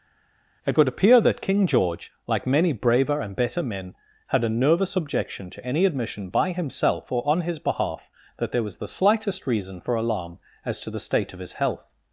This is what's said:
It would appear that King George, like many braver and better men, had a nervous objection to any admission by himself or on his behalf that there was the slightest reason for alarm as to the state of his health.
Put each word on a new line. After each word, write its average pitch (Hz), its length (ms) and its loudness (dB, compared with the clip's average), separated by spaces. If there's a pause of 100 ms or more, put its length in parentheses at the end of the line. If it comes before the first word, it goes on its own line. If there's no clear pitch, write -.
(680)
It 139 100 2
would 147 100 6
appear 226 340 6
that 123 200 2
King 196 240 2
George, 92 460 0 (160)
like 113 180 0
many 151 260 2
braver 127 480 2
and 104 160 -6
better 123 280 -2
men, 98 320 -6 (320)
had 117 160 2
a 113 60 0
nervous 147 460 2
objection 120 540 -4
to - 160 -14
any 151 220 0
admission 110 420 -4
by 139 240 0
himself 139 580 -2
or 123 160 -2
on 165 160 2
his 165 180 -4
behalf - 500 -4 (280)
that 117 140 -2
there 120 120 0
was 104 140 -6
the 107 100 -6
slightest 208 580 0
reason 95 340 -2
for 120 160 -2
alarm 101 440 -2 (260)
as 117 160 -4
to 110 100 -6
the 110 100 -4
state - 320 -2
of 92 60 -12
his 92 160 -6
health. - 400 -4 (180)